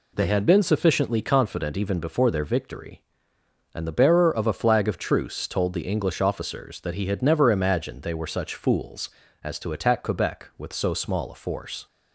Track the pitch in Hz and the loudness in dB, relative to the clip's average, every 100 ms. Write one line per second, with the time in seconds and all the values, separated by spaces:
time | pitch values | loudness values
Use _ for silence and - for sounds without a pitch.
0 | _ - 90 104 107 196 185 151 170 - | _ -2 2 2 6 4 4 4 4 2
1 | - 113 - 135 117 90 76 82 101 90 | 0 0 2 2 2 -2 -4 -4 -2 -2
2 | 82 - 127 78 76 127 - - - - | -2 0 2 2 -2 -2 -4 -14 -14 -18
3 | _ _ _ _ _ _ _ - 82 82 | _ _ _ _ _ _ _ -6 -4 2
4 | 139 175 170 117 107 101 113 110 104 - | 4 6 4 2 0 2 4 4 2 -4
5 | - 120 64 - - 98 90 92 - 107 | 0 0 0 -8 -4 0 0 -2 -2 -2
6 | 98 - 98 - - - - - 90 90 | -2 0 0 0 -8 -10 -14 -8 -6 -4
7 | 95 98 135 156 131 98 95 90 - 62 | -2 0 2 4 4 4 2 0 -2 -8
8 | 85 80 80 92 80 - 135 95 - - | -6 -4 -4 -4 -6 -2 0 0 -2 -10
9 | - _ _ _ 76 - 85 78 - 123 | -12 _ _ _ -10 -8 -6 0 0 0
10 | - 90 92 78 - - 78 - 95 85 | -2 -2 -2 -4 -20 -14 -12 -4 -2 -2
11 | - 92 60 62 - 67 - - - _ | -2 -4 -4 -8 -8 -6 -8 -14 -14 _
12 | _ | _